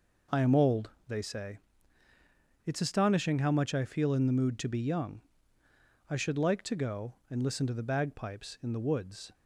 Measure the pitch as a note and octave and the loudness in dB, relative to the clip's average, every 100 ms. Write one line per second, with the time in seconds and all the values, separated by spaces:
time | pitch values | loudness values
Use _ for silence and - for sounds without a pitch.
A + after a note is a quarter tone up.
0 | _ _ _ C#3 B2+ C#3 C#3+ A2+ A2 _ | _ _ _ 2 6 8 6 4 -4 _
1 | - A2 G2+ A2 G2+ G2+ _ _ _ _ | -8 -6 -6 -8 -8 -12 _ _ _ _
2 | _ _ _ _ _ _ - - E3+ - | _ _ _ _ _ _ -8 -4 -2 2
3 | G3+ F#3+ - D3 C#3+ D3 C#3 C#3 B2+ - | 4 4 2 0 2 2 2 -2 -2 0
4 | D3 C3+ C3 B2+ B2+ A#2+ B2 A#2 B2 F3 | 0 2 4 4 2 0 -4 -2 -2 -2
5 | A2 G#2 _ _ _ _ _ _ _ _ | -4 -10 _ _ _ _ _ _ _ _
6 | _ C#3 - C#3+ D#3+ G3 - G3 B2+ G2+ | _ -4 -2 0 0 0 -4 -4 -2 -4
7 | A#2 - _ B2 C3 - C3 A#2 A#2 C3+ | -8 -12 _ -2 -2 0 -2 -2 -2 -2
8 | D3 - G#2+ G2+ - - A#2+ A#2 B2 C#3+ | -2 -6 -10 -10 -14 -10 -6 -2 0 -2
9 | F#2 G#2 - _ | -4 -14 -18 _